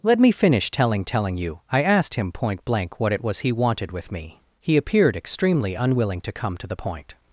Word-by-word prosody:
"Let 235 +2 +5
me 250 0 +8
finish 155 - +3
telling 115 -8 +1
telling 100 -6 -2
you. 85 -2 -6
I 130 +2 +3
asked 195 -3 +3
him 100 -7 -3
point 100 -2 -5
blank 105 -7 -3
what 105 -2 +1
it 100 - -3
was 105 -4 0
he 130 - 0
wanted 115 -6 -1
with 90 +2 -10
me; 80 -3 -11 0.2
he 160 - +1
appeared 205 +8 +4
extremely 160 - 0
unwilling 120 -6 0
to - - -7
come 100 -7 -6
to - - -12
the - - -7
point. - - -10
115 Hz, 220 wpm, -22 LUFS, 95-140 Hz, 0.2 s, me